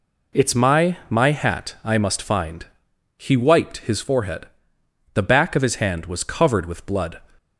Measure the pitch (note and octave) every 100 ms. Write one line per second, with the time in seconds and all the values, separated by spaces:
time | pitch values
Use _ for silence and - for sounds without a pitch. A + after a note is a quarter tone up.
0 | _ _ _ - C3 A#2+ B2+ D3+ F3 F3
1 | - A2 C3+ D3 B2 F#2 - - A2+ A2
2 | G2 - - G#2 D#2+ E2+ - _ _ _
3 | _ _ - C3 B2+ D#3+ - - - G#2
4 | - C3 G2+ D#2 - _ _ _ _ _
5 | _ - F#2+ C3 E3+ D3+ C3 - G#2 E2+
6 | D#2+ F2 - - D#3+ G#2+ E2 E2+ - G2
7 | E2 - - _ _